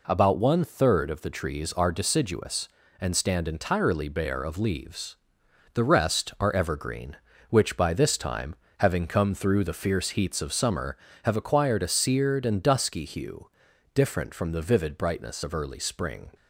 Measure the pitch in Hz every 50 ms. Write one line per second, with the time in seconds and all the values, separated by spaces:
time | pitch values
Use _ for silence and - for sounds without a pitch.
0 | _ - 90 90 101 98 98 90 104 131 160 180 165 - - - 135 127 104 80
1 | 71 73 78 73 - 92 - - - 67 69 73 78 82 - 87 87 90 82 -
2 | - - - 160 139 90 87 50 - - - - - - _ _ _ _ _ _
3 | 92 92 87 - - 98 92 87 82 80 80 80 - - 185 214 202 127 87 76
4 | 73 73 73 85 80 69 65 64 65 80 82 90 110 113 85 - - 53 - -
5 | - - - _ _ _ _ _ _ _ _ _ _ _ _ 120 117 131 170 117
6 | 78 82 - - - - - _ 101 104 - 95 85 82 78 71 - 60 58 58
7 | 58 62 - - _ _ _ - - _ - 110 101 - - - 90 82 85 98
8 | 147 143 - - - 71 58 57 62 73 - _ _ _ _ _ - 95 87 87
9 | 85 78 - 107 101 101 95 - - 98 95 101 98 82 82 - - 98 95 92
10 | - - - - 98 87 - - - 82 - - - 120 95 69 64 69 - _
11 | - - - - - 120 208 180 - - 151 147 147 135 113 98 92 85 - -
12 | - 135 131 135 139 139 139 139 127 117 107 98 - 143 135 117 - - - 85
13 | 76 - - - - - 85 - - _ _ _ _ _ _ _ _ _ _ 135
14 | 139 - - - 73 - - - 95 85 82 82 80 85 123 104 80 76 73 -
15 | 87 85 85 - - 57 - - - 76 82 80 73 67 62 - - - - -
16 | - 78 55 50 50 - - _ _